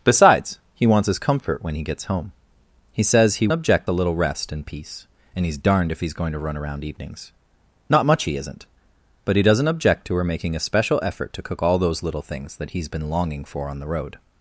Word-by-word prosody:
Besides, - - +7 0.2
he 120 - +2
wants 105 -2 +5
his 100 -3 0
comfort 140 -2 -1
when 80 -3 -5
he 80 - -5
gets - - -6
home. - - -4 0.6
He 110 - 0
says 110 -1 +5
he 110 - +1
object 160 - +2
a 90 - +1
little 90 -1 0
rest 80 -4 -2
and 75 -1 -8
peace, 75 +1 -12 0.3
and 90 -1 -2
he's 75 -3 -5
darned 95 +1 +2
if 80 - -7
he's 85 -4 -4
going 80 -3 -4
to - - -5
run 75 0 -5
around 75 0 -7
evenings. 75 - -12 0.6
Not - - +5
much, - - +4
he 75 - -3
isn't! 70 - -10 0.6
But 100 0 +2
he - - +6
doesn't 110 +8 +5
object 160 0 +2
to 90 - -2
her 90 - 0
making 85 0 -3
a 80 - -4
special - - +1
effort - - -5
to - - -9
cook - - -9
all 90 +2 +3
those 85 -2 -1
little 80 -3 -5
things 70 -1 -10
that - - -9
he's 85 -5 -6
been 75 -1 -6
longing 80 -4 -3
for 70 +1 -8
on 70 0 -9
the 70 - -11
road. 80 -3 -6
85 Hz, 235 wpm, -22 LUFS, 75-100 Hz, 0.6 s, Besides